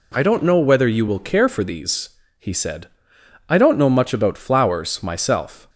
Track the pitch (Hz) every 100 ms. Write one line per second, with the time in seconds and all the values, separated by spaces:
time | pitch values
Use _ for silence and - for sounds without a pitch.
0 | _ 120 147 165 165 180 139 131 127 113
1 | 110 98 - 185 254 - 92 82 - -
2 | - _ _ _ - 87 - 78 - _
3 | _ _ _ - - 175 285 139 139 127
4 | 127 113 104 - - 131 117 87 80 -
5 | 95 85 - 107 73 - -